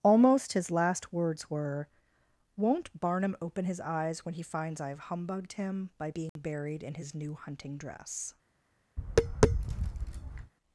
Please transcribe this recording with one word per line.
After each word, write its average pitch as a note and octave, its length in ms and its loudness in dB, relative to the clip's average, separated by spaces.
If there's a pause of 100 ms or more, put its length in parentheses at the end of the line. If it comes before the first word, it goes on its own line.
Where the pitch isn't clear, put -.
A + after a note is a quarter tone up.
Almost B3 500 8
his F3+ 180 0
last F3 420 2
words E3 380 -2
were: D3 360 -4 (680)
"Won't A3+ 420 0
Barnum F#3 400 2
open F3 260 -4
his F3+ 140 -2
eyes D#3+ 460 -2
when E3+ 80 -4
he E3 80 -8
finds D#3+ 400 -4
I C#3+ 80 -4
have C#3+ 220 -10
humbugged F3+ 420 -6
him F#3+ 460 -4
by D#3 100 -4
being D#3+ 320 -6
buried D3+ 460 -6
in C#3+ 100 -8
his D3 180 -10
new D3+ 220 -6
hunting C#3+ 420 -10
dress?" - 560 -10 (2500)